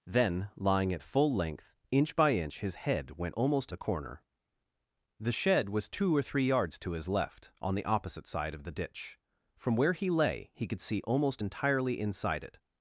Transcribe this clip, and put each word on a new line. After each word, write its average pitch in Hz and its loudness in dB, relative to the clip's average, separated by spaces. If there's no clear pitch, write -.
Then, 95 2
lying 95 2
at 82 -4
full 143 2
length, 82 -2
inch 139 2
by 151 6
inch 82 0
his 95 -4
head 73 -4
went 87 -4
almost 139 0
the 87 -6
corner. 71 -4
The 113 -2
shed 147 2
was 104 -2
two 185 2
or 143 2
three 135 0
yards 127 2
to 90 -4
his 82 -4
left, - -2
on 95 0
the 98 -2
opposite 101 -2
side 78 -4
of 73 -12
the 82 -6
ditch. - -8
From 117 0
where 143 4
he 185 -2
lay 131 0
he 113 -4
could 98 -6
see 104 -2
almost 135 0
entirely 131 0
inside 98 -2
it. - -16